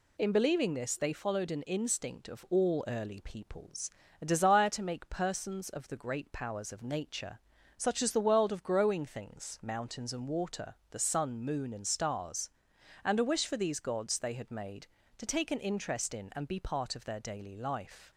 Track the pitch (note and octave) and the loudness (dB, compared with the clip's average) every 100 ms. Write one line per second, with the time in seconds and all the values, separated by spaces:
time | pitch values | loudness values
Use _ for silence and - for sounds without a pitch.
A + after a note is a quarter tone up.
0 | _ - G#3 G#3 B3+ F4 A3 C#3 B2 - | _ 0 4 6 6 4 2 0 -2 0
1 | D3 D3+ G3+ G3 F3 D3+ C#3 F#3 A#3 - | 0 0 0 0 0 -2 -2 -2 0 -2
2 | B2 A#2+ - - - F3+ F#3 D#3 - A#2 | -4 -10 -12 -12 2 4 4 2 0 -4
3 | G#2+ G2 - A2 G#2 E2 - - - _ | -4 -8 -10 -12 -10 -12 -12 -10 -10 _
4 | - _ D#3 E3 F#3+ G#3 G#3 - F#3 E3 | -20 _ 0 6 8 8 6 2 -2 -4
5 | - - F#3 F#3+ - F#3+ F#3+ D3+ - C3 | -6 0 0 0 -4 -6 -6 -10 -8 -8
6 | A#2+ C#3+ - - A#2+ G#2+ G#2+ G#2 A#2+ D3+ | -4 -4 -6 -8 -4 -4 -6 -8 -4 -4
7 | - - F#2+ - _ _ - - B3 - | -4 -8 -8 -12 _ _ -20 -2 0 2
8 | A#3+ A3+ G#3+ A3 G#3+ F#3+ - F#3 G#3+ F#3+ | 2 4 6 6 6 0 2 6 6 4
9 | C#3+ - G2+ - - - A2+ A2+ A#2 - | -2 -6 -10 -12 -12 -10 -4 -4 -4 -6
10 | A#2+ B2 C3 D#3+ F3 - - - _ - | -6 -6 -2 -2 -2 -6 -10 -14 _ -2
11 | - E3 D3 A#2 B2+ D3 C3 G#2 G2 - | 0 2 0 -2 -2 -2 -2 -4 -4 0
12 | D#3+ A#2 F2 - - _ _ _ - - | 0 0 -2 -6 -8 _ _ _ -20 -6
13 | - G#3+ A#3+ D#4+ - B3 F#3 D3 - A2+ | 0 2 4 2 0 0 0 0 -2 -2
14 | A2 - A#2+ B2 A2+ A2+ G2+ G2+ - _ | -2 -2 -2 -4 -6 -6 -6 -10 -16 _
15 | _ - A3 D#4 E4 D4 G3 G3+ - B2 | _ -10 -2 -2 0 -2 0 -2 -2 -2
16 | - A2+ G2 C#3+ D3 F#3+ - C#3+ B2 - | -2 -6 -8 -8 -6 -4 -2 -2 -2 -6
17 | - G#2+ A2 G2+ G2 G2 B2+ C3 F#2 - | -6 -6 -6 -8 -10 -6 -4 -4 -6 -18
18 | - | -20